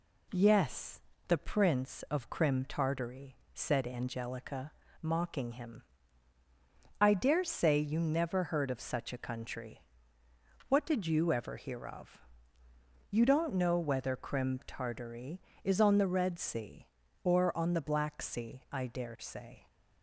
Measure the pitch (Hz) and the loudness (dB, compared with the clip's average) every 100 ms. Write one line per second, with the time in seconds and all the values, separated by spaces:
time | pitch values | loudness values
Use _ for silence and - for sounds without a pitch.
0 | _ _ _ 180 208 208 151 - - - | _ _ _ 4 6 6 2 -4 -12 -16
1 | - - - 170 - 208 196 127 131 - | -20 -20 0 0 2 2 4 4 -2 -10
2 | - 147 - - 151 131 131 - 135 143 | -4 -4 -4 0 2 2 -2 -2 0 0
3 | 123 131 139 - - - - 139 123 120 | -6 -8 -16 -18 -20 -12 0 0 0 -4
4 | 127 127 123 127 - 135 143 - - - | -4 -4 -4 -6 -6 -8 -8 -14 -20 -8
5 | 160 165 170 - 120 117 117 110 - _ | -2 0 0 -4 -6 -8 -12 -14 -20 _
6 | _ _ _ _ _ _ _ - - - | _ _ _ _ _ _ _ -20 -20 2
7 | 208 196 254 339 359 - 165 147 151 160 | 4 4 4 2 0 0 2 2 0 0
8 | 165 160 170 190 170 156 135 123 - 117 | 0 0 0 -2 0 -2 -2 -4 -4 -6
9 | - 123 - 113 113 - 113 - _ _ | -6 -10 -6 -8 -6 -8 -10 -16 _ _
10 | _ _ _ _ _ - - 285 - 269 | _ _ _ _ _ -20 0 0 2 -2
11 | 160 156 170 123 127 120 - 123 120 101 | 2 2 4 0 -2 -8 -8 -8 -8 -10
12 | - - - - _ _ - - _ - | -14 -20 -20 -20 _ _ -20 -20 _ -20
13 | _ 208 233 285 330 185 180 175 156 135 | _ 4 6 4 2 2 2 2 2 0
14 | 131 131 - 139 131 131 - - 123 117 | 0 -4 -2 0 0 -2 -6 -6 -6 -4
15 | 120 117 127 180 - - - 185 208 202 | -8 -8 -10 -12 -14 -8 -2 4 6 6
16 | 196 185 185 175 - 113 107 - - _ | 4 2 0 -2 -6 -6 -8 -14 -20 _
17 | _ _ 180 180 180 - 170 170 147 151 | _ _ 2 4 2 2 0 0 0 0
18 | 151 - - - 117 127 _ 135 127 123 | 0 -4 -8 -6 -8 -12 _ -6 -4 -4
19 | 117 113 - 120 117 - _ _ _ _ | -8 -8 -12 -12 -12 -18 _ _ _ _